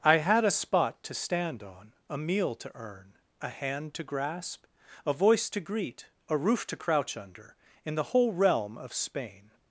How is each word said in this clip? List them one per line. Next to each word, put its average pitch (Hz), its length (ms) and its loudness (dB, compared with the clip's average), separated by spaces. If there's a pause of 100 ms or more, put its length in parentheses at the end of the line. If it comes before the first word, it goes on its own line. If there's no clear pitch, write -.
I 156 140 6
had 196 260 4
a 214 60 4
spot - 540 0
to - 100 -10
stand 170 480 -4
on, 98 320 -16 (160)
a 151 80 -4
meal 156 380 0
to - 180 -12
earn, 98 460 -12 (200)
a 135 100 -6
hand 143 440 -8
to 165 100 -8
grasp, 143 640 -6 (400)
a 147 80 2
voice 202 380 4
to - 80 -4
greet, 190 480 -6 (200)
a 156 100 0
roof 190 300 2
to - 80 -6
crouch 151 400 0
under, 101 400 -14 (300)
in 156 80 -4
the 151 160 -2
whole 247 240 4
realm 139 460 4
of 131 160 -12
Spain. 104 560 -6 (180)